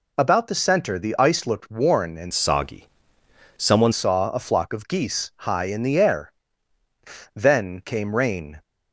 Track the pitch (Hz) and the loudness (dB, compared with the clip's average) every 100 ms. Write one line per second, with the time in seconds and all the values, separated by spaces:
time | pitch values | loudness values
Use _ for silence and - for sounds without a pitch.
0 | _ - 131 202 233 202 - 185 - 92 | _ 0 4 2 2 -2 2 0 0 -4
1 | 107 110 139 170 123 104 - 110 151 139 | -2 2 2 2 -2 -4 -6 -2 2 2
2 | 85 80 87 - - 71 73 50 - _ | 0 -8 -8 -4 0 0 -2 -12 -20 _
3 | _ _ _ _ - _ - 104 117 - | _ _ _ _ -20 _ 2 4 4 2
4 | 104 92 98 123 - 98 85 110 - 185 | 0 0 0 -4 -2 -2 -2 -8 -4 -4
5 | 107 - - _ - 92 92 107 127 147 | -4 -6 -8 _ -4 -2 -2 -4 -2 2
6 | 196 82 73 _ _ _ _ _ _ _ | 2 0 -6 _ _ _ _ _ _ _
7 | - - - - 123 139 95 92 - 113 | -20 -20 -20 2 4 4 0 -10 -6 -6
8 | 104 107 131 92 73 78 _ _ _ | -2 -2 -2 -4 -10 -18 _ _ _